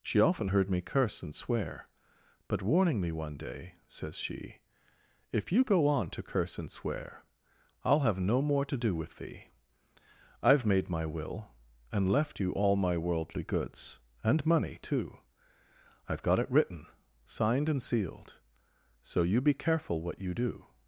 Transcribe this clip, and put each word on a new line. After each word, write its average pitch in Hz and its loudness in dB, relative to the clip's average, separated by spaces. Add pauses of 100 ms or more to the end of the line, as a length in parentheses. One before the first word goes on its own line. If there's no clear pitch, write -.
She - 0
often 110 2
heard 95 2
me 90 2
curse 120 -2
and 76 -8
swear; 92 -4 (600)
but 98 -2
warning 147 2
me 85 0
one 78 -4
day, 69 -10 (140)
says - -8
she: - -8 (720)
'If - -2
you 240 4
go 170 4
on 127 0
to - -8
curse - -2
and 82 -6
swear, - -8 (580)
I'll 139 2
have 95 2
no 110 2
more 143 0
to 139 -4
do 113 0
with 80 -4
thee! - -12 (920)
I've 127 4
made 95 4
my 82 0
will, 80 -6 (400)
and 98 2
left 135 0
you 92 0
all 98 2
my 90 2
worldly 82 -2
goods, - -4 (240)
and 143 2
money, 117 0
too; 117 -4 (920)
I've 80 -4
got 90 4
it - -2
written, 110 0 (380)
signed 127 0
and 143 0
sealed, - -4 (640)
so - 0
you 98 4
be 139 2
careful 151 -2
what 85 -6
you 92 -2
do!' 117 -4 (180)